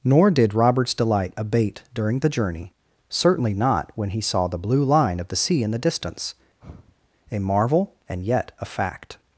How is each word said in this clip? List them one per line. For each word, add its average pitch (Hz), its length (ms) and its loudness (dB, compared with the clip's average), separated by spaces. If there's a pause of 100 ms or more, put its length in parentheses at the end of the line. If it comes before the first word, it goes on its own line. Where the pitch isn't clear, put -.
Nor 156 280 6
did 117 220 4
Robert's 120 400 2
delight 104 440 0
abate 107 460 -2 (100)
during 110 260 -2
the 156 100 0
journey 87 440 -4 (360)
certainly 123 440 2
not 104 420 0
when 101 140 -4
he 104 120 -4
saw 90 260 0
the 87 100 -6
blue 113 280 0
line 127 360 2
of 85 100 -8
the 92 60 -6
sea 147 280 0
in 107 80 -2
the 113 60 -4
distance, - 580 -6 (960)
a 107 80 -4
marvel 113 540 2 (160)
and 92 160 -6
yet 117 260 0 (100)
a - 40 -8
fact. - 540 -8 (180)